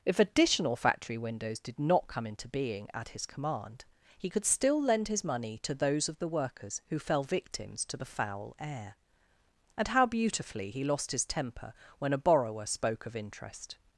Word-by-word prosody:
If 185 - +1
additional 310 - +6
factory 115 - +1
windows 115 -1 -5
did 125 -2 -12
not 150 +5 +4
come 115 -2 -5
into 110 +2 -9
being 120 -6 -4
at 115 - -7
his - - -6
command, 135 -5 -6 0.3
he 190 - -5
could 210 +3 -2
still 285 +3 +5
lend 225 -5 +3
his 210 -1 0
money 120 -8 -4
to 150 - -2
those 145 +2 +2
of 160 - -9
the 170 - -2
workers 130 -10 -4
who 155 - -2
fell 150 -1 +1
victims 185 +7 -3
to - - -7
the - - -8
foul 100 +1 -5
air; 135 -10 -9 0.8
and 220 - 0
how 255 +2 +8
beautifully 225 - -2
he 135 +3 -4
lost 145 -1 0
his 135 -4 +2
temper 120 -7 -5 0.3
when 140 0 0
a 135 0 -1
borrower 110 -3 +4
spoke 110 +1 -1
of 115 0 -8
interest! 105 -2 -10
140 Hz, 185 wpm, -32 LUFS, 115-180 Hz, 0.8 s, how